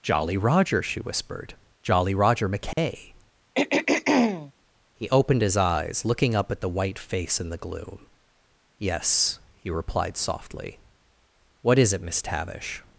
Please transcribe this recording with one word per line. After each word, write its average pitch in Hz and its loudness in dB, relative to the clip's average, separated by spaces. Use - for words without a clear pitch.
"Jolly 80 0
Roger!" 123 2
she - -6
whispered. - -6
"Jolly 92 2
Roger 104 4
McKay!" - -4
He - -8
opened 135 4
his 98 2
eyes, 85 0
looking 117 2
up 101 0
at - -4
the 98 -4
white 95 -2
face - -4
in 85 -6
the 85 -8
gloom. 85 -12
"Yes," - 0
he - -10
replied 85 -4
softly. - -8
"What 123 6
is 113 6
it, 92 -4
Miss 85 -4
Tavish?" - -8